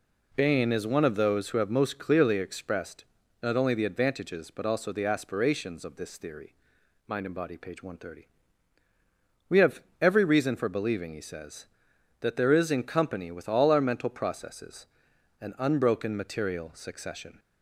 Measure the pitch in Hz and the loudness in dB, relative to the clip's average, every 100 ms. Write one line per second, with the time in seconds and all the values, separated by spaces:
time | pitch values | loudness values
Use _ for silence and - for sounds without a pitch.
0 | _ _ _ - 143 139 117 113 107 139 | _ _ _ 0 2 2 2 0 0 2
1 | 147 104 104 101 95 117 101 123 143 - | 2 4 2 2 0 -2 0 2 0 -2
2 | - 156 127 101 92 - - 101 82 - | 2 4 4 2 -4 -8 -4 -4 -4 -16
3 | _ _ _ _ 120 117 131 113 107 90 | _ _ _ _ -2 2 2 2 0 2
4 | 131 131 95 85 78 - 110 110 - 98 | 0 0 -8 -10 -10 -6 -4 -2 -4 -2
5 | 101 104 - 98 127 151 92 82 82 69 | -2 -2 -4 0 0 0 -6 -10 -12 -10
6 | 87 - 85 76 71 _ _ _ _ _ | -12 -10 -12 -12 -18 _ _ _ _ _
7 | - 104 95 90 85 85 - 87 95 87 | -8 -6 -6 -8 -8 -10 -12 -12 -12 -12
8 | 87 76 - _ _ _ _ _ _ _ | -14 -16 -20 _ _ _ _ _ _ _
9 | _ _ _ _ _ 185 165 - _ _ | _ _ _ _ _ 6 6 2 _ _
10 | 175 208 185 151 131 117 110 95 107 107 | 4 4 6 4 4 -2 -2 -2 -2 -2
11 | 85 78 - 78 76 - - _ _ _ | -4 -12 -12 -14 -14 -18 -20 _ _ _
12 | _ _ 117 - 127 156 165 135 120 165 | _ _ -4 2 6 6 4 -2 0 0
13 | 160 101 85 87 98 110 147 151 131 117 | 0 -2 -8 -10 -2 4 6 4 2 -2
14 | 120 - 95 - - - - - - _ | -6 -4 -6 -4 -12 -16 -18 -18 -20 _
15 | _ _ _ _ 104 - 135 151 123 110 | _ _ _ _ -14 -4 0 4 4 2
16 | 113 104 98 - 98 90 82 - - - | -2 -4 -6 -4 -2 -4 -8 -12 -14 -10
17 | 92 - - - _ _ | -12 -12 -16 -20 _ _